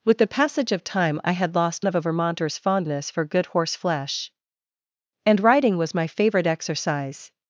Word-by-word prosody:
With 225 0 +4
the 230 - +5
passage 285 +2 0
of 190 -4 -1
time 170 -6 -1
I 175 - +1
had 180 -2 -2
lost 170 +2 0
of 195 - 0
a 175 - +2
Vermonter's 165 -1 -2
fondness 165 -7 -2
for 165 - -2
good 180 +3 -1
horse 165 -3 -1
flesh, 150 -6 -3 0.9
and 215 -1 +5
riding 230 -3 +5
was 165 0 -2
my 165 -2 -1
favorite 200 -2 +1
exercise. 150 -3 -4
175 Hz, 175 wpm, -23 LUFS, 160-200 Hz, 0.9 s, the